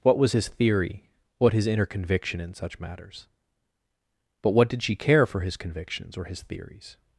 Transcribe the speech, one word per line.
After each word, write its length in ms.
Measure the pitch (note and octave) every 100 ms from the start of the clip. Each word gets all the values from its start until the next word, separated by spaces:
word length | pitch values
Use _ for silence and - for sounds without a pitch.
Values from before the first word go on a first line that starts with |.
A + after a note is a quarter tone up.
What 140 | B2+ B2+
was 160 | C3
his 160 | A#2 -
theory, 640 | - A#2 G2+ F2 - _ _ _ _
what 120 | A#2+
his 160 | A2 G#2+
inner 180 | A2 G2+
conviction 540 | G#2 E2+ F#2+ - F2
in 140 | E2+
such 260 | F2+ F2 -
matters? 480 | E2+ F2+ F#2 - - _ _ _ _ _ _ _ _ _ _ _
But 100 | A2
what 180 | A2 A#2+
did 120 | B2
she 140 | - G#2
care 300 | - D3+ B2
for 160 | G2
his 160 | F2+ -
convictions 580 | F2 E2 D#2+ - - -
or 80 |
his 180 | F2 F2
theories? 580 | - - - G#2+ - - _